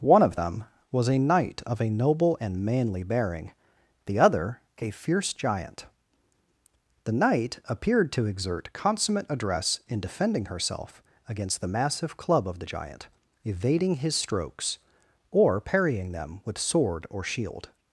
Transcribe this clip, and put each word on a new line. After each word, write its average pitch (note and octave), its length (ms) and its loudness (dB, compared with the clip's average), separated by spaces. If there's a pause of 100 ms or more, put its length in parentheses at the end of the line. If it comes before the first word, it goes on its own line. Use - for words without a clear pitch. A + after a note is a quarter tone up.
One F3+ 220 10
of G2 120 4
them F2 300 -2 (300)
was B2 160 4
a C3+ 100 4
knight D#3 480 2
of A#2+ 140 -2
a A2+ 100 2
noble D#3 500 2
and G2 240 -2
manly A2 380 0
bearing, F2+ 480 -2 (560)
the G2+ 140 0
other A#2 400 2 (180)
a A2+ 120 -6
fierce F#3 420 -4
giant. G2+ 540 -6 (1160)
The - 80 -4
knight C3+ 480 0 (100)
appeared G3+ 440 0
to A2+ 140 0
exert F#2+ 460 -4
consummate G#3 560 -2
address A2 600 -2
in A2 100 -2
defending D3 460 -2
herself - 580 -8 (260)
against G2+ 320 -4
the F#2 140 -4
massive C#3+ 420 -2
club C#3 300 2
of F2 140 -8
the E2 60 -8
giant, D2+ 420 -10 (360)
evading C#3 520 0
his D3 180 -2
strokes, - 640 -4 (540)
or C3 280 6
parrying A#2 520 0
them E2 320 -8
with A2 140 -6
sword G2 520 2
or F#2+ 140 -6
shield. - 460 -6 (220)